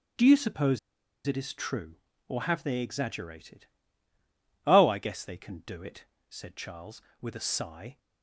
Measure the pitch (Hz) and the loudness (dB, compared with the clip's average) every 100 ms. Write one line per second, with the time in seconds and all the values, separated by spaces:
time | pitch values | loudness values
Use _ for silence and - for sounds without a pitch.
0 | _ - 240 285 220 - 143 131 _ _ | _ 4 8 8 4 0 2 2 _ _
1 | _ _ 143 131 131 - - 120 82 82 | _ _ -4 -4 -6 -8 -6 -6 -8 -18
2 | _ _ _ 123 165 165 151 123 120 - | _ _ _ -6 -2 -2 -2 -4 -4 -4
3 | 120 - 85 80 - - - _ _ _ | -6 -6 -10 -14 -18 -20 -20 _ _ _
4 | _ _ _ _ _ _ - 185 147 101 | _ _ _ _ _ _ 6 8 8 4
5 | 107 - - 90 - 87 - 87 92 - | -4 -8 -12 -12 -10 -12 -10 -12 -12 -14
6 | - _ _ - 92 - - 85 90 - | -20 _ _ -16 -14 -12 -12 -12 -14 -16
7 | _ _ 120 110 - - 92 80 101 - | _ _ -10 -6 -4 -4 -6 -8 -14 -16
8 | _ _ | _ _